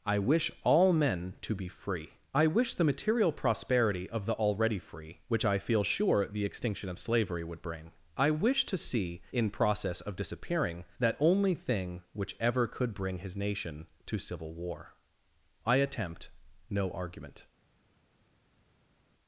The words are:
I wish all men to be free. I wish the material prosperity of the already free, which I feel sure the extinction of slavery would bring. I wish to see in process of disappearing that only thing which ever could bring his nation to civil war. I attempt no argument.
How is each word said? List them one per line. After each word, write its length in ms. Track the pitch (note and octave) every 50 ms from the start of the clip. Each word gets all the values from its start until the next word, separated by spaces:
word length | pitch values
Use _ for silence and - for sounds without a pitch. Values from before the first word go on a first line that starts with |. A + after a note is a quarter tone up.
| _
I 140 | G#2 G#2
wish 320 | G2+ G2 A2 D3+ E3 - - - - -
all 300 | - C#3 E3 F#3 F#3+ F3
men 420 | D#3+ D3 C3 F#2+ E2+ F2+ F#2 F#2 -
to 120 | - - A2
be 140 | F#2+ F#2+
free. 480 | F2 - - - G2+ F#2+ E2 D#2+ - - _ _ _ -
I 140 | C#3 D#3+
wish 260 | D#3 D#3+ A3 B3+ A#3+ -
the 140 | - E3+
material 440 | D3+ C#3 - - G#3 A3+ A#3+ G#3 E3+
prosperity 760 | - - - B2+ A2 - - - B2+ B2 A#2 G#2+ F#2+ F2+ F2+ -
of 160 | A2 A2 G2
the 80 | G#2+ A2
already 460 | - A2 G#2 G2+ G2 A2 A2+ A2 F#2+
free, 400 | - - - D#2 D#2+ D#2+ D#2+ - -
which 180 | - A#2 A2 -
I 140 | G#2+ G2+ G2
feel 240 | - - A2+ - -
sure 440 | - - - G#3 G3+ C3+ G#2 G2
the 180 | - G2+ G#2 G2+
extinction 440 | G2 - - - A#2 G2+ - - F#2
of 80 | F2+
slavery 460 | - - - A#2 A#2 G#2+ - F2 E2+ E2
would 180 | E2 E2+ D#2+
bring. 300 | - E2+ E2 D#2+ D#2+ E2 - - - - -
I 140 | - C3+ D#3
wish 340 | D3+ D3+ F3+ A#3+ C4+ - -
to 120 | - -
see 440 | - - - - A#2 F#2 E2+ F2 F2 - -
in 200 | - B2 A2+ G#2+
process 500 | - - A#2+ G#2+ G#2 - - F#2 F2 -
of 140 | - G#2+ F#2
disappearing 680 | F2+ G2 - - - - - E3+ E3+ C3 F2 E2+ F2 F2 - -
that 200 | - B2+ A2+ - -
only 340 | D3 E3 F#3+ G3+ G3+ G3 F3
thing 500 | - - - A#2 G2 F#2 F2+ F2 F2+ - _ _
which 220 | G#2 G2 - - -
ever 260 | A2+ A#2+ A#2 B2+ A#2+
could 280 | A2+ - - B2+ A#2+ G2+
bring 240 | - F#2+ F#2+ F#2 F2
his 180 | F2+ F#2+ F2
nation 500 | G2 G2+ G#2 G2+ - - E2+ D2 D2+ D#2 - _ _ _
to 100 | - A2+
civil 380 | G2 - - F2+ D#2+ E2 D#2+ E2
war. 420 | E2 F2 F2 E2 D#2+ E2 - - _ _ _ _ _ _ _ _ _ _ _ _ _ _
I 80 | - B2
attempt 560 | C3+ C#3 C#3 - - G2+ E2 E2 - - - - - - - - - -
no 240 | - G2+ G2 F#2+ F2+
argument. 540 | - F2 F2+ F2 F2 - D2 C#2+ - - - _ _ _ _ _ _ _ _ _ _ _ _ _ _ _ _ _ _ _ _ _ _ _ _ _ _ _ _ _ _ _ _ _ _ _ _